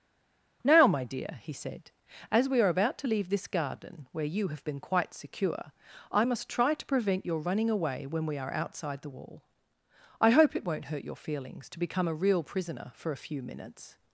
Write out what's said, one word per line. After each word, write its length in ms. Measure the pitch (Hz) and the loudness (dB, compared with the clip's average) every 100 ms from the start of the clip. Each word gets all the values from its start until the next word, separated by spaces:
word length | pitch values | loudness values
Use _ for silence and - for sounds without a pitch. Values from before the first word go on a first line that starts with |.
| _ _ _ _ _ _ | _ _ _ _ _ _
"Now, 220 | 254 330 | 6 8
my 180 | 254 143 | 8 6
dear," 360 | 123 135 - 117 | 0 -4 -6 -8
he 120 | - | -10
said, 360 | 143 - - - _ _ - - | -8 -8 -10 -16 _ _ -20 0
"as 160 | 226 262 | 2 4
we 140 | 254 | 4
are 80 | 202 | 4
about 300 | 165 226 - | 4 2 0
to 80 | |
leave 240 | 254 220 180 | -2 0 0
this 180 | 196 - | -2 0
garden, 640 | 180 143 - - - 135 | 0 0 -4 -10 -14 -8
where 140 | 165 | -4
you 240 | 151 185 196 | -2 0 -2
have 160 | 147 | -2
been 160 | - 139 | -4 -6
quite 340 | - 180 - | 0 0 0
secure, 560 | - - - 190 - 156 _ - - - | -8 -14 -2 -2 -2 -8 _ -20 -20 -2
I 140 | 208 | 0
must 260 | 247 240 - | 2 -2 -4
try 240 | - 254 | 0 0
to 120 | 311 | 0
prevent 420 | - 269 202 190 175 | 0 0 2 0 0
your 120 | 160 | -2
running 300 | 160 202 226 | 0 0 0
away 380 | 214 156 131 135 | 0 0 -2 -4
when 180 | 160 | -2
we 140 | 156 143 | -2 -2
are 120 | 135 | -2
outside 520 | 156 160 - 151 139 | -2 -2 -4 -6 -6
the 100 | 147 | -8
wall. 320 | 131 - - _ _ _ _ _ _ - - | -12 -14 -18 _ _ _ _ _ _ -20 2
I 100 | 226 | 6
hope 240 | 254 311 | 8 6
it 80 | - | 4
won't 220 | 196 156 | -4 -6
hurt 180 | 151 147 | -4 -6
your 140 | - 135 | -6 -8
feelings 520 | - 147 131 - - | -6 -6 -6 -12 -14
to 80 | 170 | -6
become 280 | 170 185 175 | -2 0 -2
a 80 | |
real 300 | 156 196 185 | 2 2 2
prisoner 480 | 156 190 175 123 117 | 0 -6 -6 -8 -10
for 160 | - 165 | -6 -6
a 120 | 139 | -6
few 200 | - 147 | -6 -6
minutes." 540 | 131 131 - - - _ _ | -6 -10 -12 -14 -20 _ _